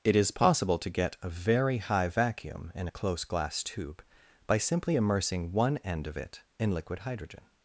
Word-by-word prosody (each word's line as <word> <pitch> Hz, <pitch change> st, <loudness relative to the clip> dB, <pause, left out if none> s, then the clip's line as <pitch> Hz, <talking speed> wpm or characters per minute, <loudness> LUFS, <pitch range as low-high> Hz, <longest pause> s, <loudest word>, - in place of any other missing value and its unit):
It 110 Hz, -1 st, +5 dB
is 105 Hz, -2 st, +6 dB
possible 100 Hz, -, +4 dB
to -, -, -5 dB
get 90 Hz, 0 st, -1 dB
a 95 Hz, -, -6 dB
very 115 Hz, +10 st, +2 dB
high 100 Hz, -4 st, +1 dB
vacuum 110 Hz, -4 st, -2 dB
in 90 Hz, -2 st, -6 dB
a 85 Hz, -, -5 dB
close 90 Hz, -3 st, -3 dB
glass -, -, -2 dB
tube 75 Hz, +2 st, -8 dB, 0.5 s
by 105 Hz, -, +4 dB
simply 170 Hz, +7 st, +1 dB
immersing 95 Hz, -, +1 dB
one 120 Hz, +8 st, +2 dB
end 85 Hz, -6 st, -5 dB
of 75 Hz, -, -7 dB
it -, -, -10 dB, 0.2 s
in 105 Hz, -4 st, +1 dB
liquid 90 Hz, +3 st, -6 dB
hydrogen. 125 Hz, +1 st, -9 dB
100 Hz, 190 wpm, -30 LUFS, 90-115 Hz, 0.5 s, is